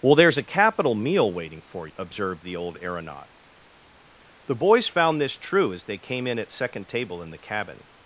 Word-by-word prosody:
"Well, 140 +4 +7
there's 165 -1 +8
a 145 - 0
capital 210 - +3
meal 130 - +2
waiting 80 -2 -10
for," - - -12
observed 95 -4 -6
the 90 0 -9
old 85 -2 -8
aeronaut. 85 -3 -10 1.2
The 140 - -1
boys 220 - +5
found 160 -3 +3
this 135 -2 -1
true 195 - +1
as 90 - -10
they 100 - -7
came 125 +5 -6
in 120 -2 -2
at 110 - -7
second 125 -7 -5
table 115 -7 -5
in 80 -2 -14
the 80 - -15
cabin. - - -8
115 Hz, 195 wpm, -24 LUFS, -, 1.2 s, there's